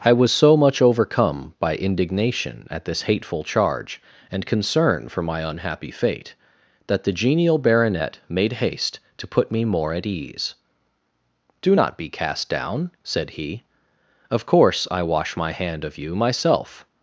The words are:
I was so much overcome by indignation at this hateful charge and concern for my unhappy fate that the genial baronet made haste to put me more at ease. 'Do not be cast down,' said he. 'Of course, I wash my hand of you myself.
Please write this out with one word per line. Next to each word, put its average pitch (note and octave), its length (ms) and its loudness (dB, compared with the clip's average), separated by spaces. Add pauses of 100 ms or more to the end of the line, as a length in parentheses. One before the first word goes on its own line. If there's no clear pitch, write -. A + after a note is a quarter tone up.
I A#2+ 100 8
was B2 180 4
so D#3 260 6
much C#3+ 240 4
overcome G#2 760 2
by D#2+ 160 0
indignation F#2 960 -2
at D#2+ 140 -10
this - 180 -4
hateful F2+ 400 -2
charge D#2 580 -2 (300)
and F#2+ 140 -4
concern G#2 640 0
for - 120 -6
my D#2+ 200 -4
unhappy D#2+ 500 -8
fate - 420 -4 (540)
that G2 160 -2
the G2+ 80 0
genial D#3 480 2
baronet A2+ 680 2
made G2 260 0
haste F#2+ 460 -4 (180)
to - 100 -14
put - 240 0
me A2+ 120 0
more E2 300 0
at F2+ 140 -4
ease. - 480 -8 (1040)
'Do G3 140 4
not C#3+ 240 2
be D#2+ 120 -8
cast - 400 -6
down,' G2 420 -4 (120)
said - 280 -6
he. - 340 -10 (680)
'Of A#2+ 140 -2
course, C3 440 4
I F2+ 140 -2
wash D#2+ 320 -2
my D#2+ 160 -2
hand E2 320 -6
of D2+ 140 -10
you D#2 180 -6
myself. B2 720 0 (180)